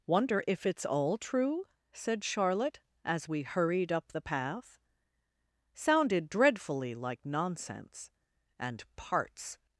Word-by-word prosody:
"Wonder 200 +5 +4
if 195 -1 0
it's 190 -3 0
all 145 +8 +2
true?" 270 +10 0 0.3
said 225 -2 -2
Charlotte, 205 +10 +1 0.2
as 160 -1 -2
we 155 -2 -2
hurried 175 +4 +1
up 165 -1 -1
the 160 - -5
path. 140 - -4 1.0
"Sounded 270 - +4
dreadfully 175 - +4
like 125 +1 -6
nonsense, 155 +4 -5 0.5
and 120 -3 -6
parts!" - - -3
175 Hz, 115 wpm, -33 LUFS, 145-220 Hz, 1.0 s, Wonder